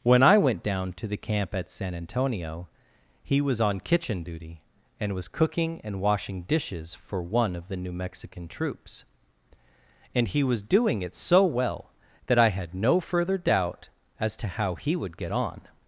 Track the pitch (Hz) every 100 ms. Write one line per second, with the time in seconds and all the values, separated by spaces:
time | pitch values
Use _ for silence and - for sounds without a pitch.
0 | 120 123 139 208 147 98 104 95 92 87
1 | 104 101 - 107 98 95 87 - 95 87
2 | 85 127 135 104 80 82 87 _ _ _
3 | _ _ - 139 143 113 107 98 - 170
4 | - 95 82 82 80 82 _ _ _ _
5 | 104 92 - - 160 - 165 165 107 98
6 | 101 104 - 92 87 156 - 85 80 -
7 | - 98 87 113 110 87 90 95 90 90
8 | 90 - - - 85 - 160 - - -
9 | - _ _ _ _ _ _ _ _ _
10 | _ 123 117 147 135 117 101 208 240 113
11 | 87 - - 180 190 123 123 82 - _
12 | _ _ - 120 113 95 87 92 110 175
13 | - 175 175 190 - 101 87 - - _
14 | _ _ 110 - 98 - 101 85 143 175
15 | 95 85 87 110 107 - - _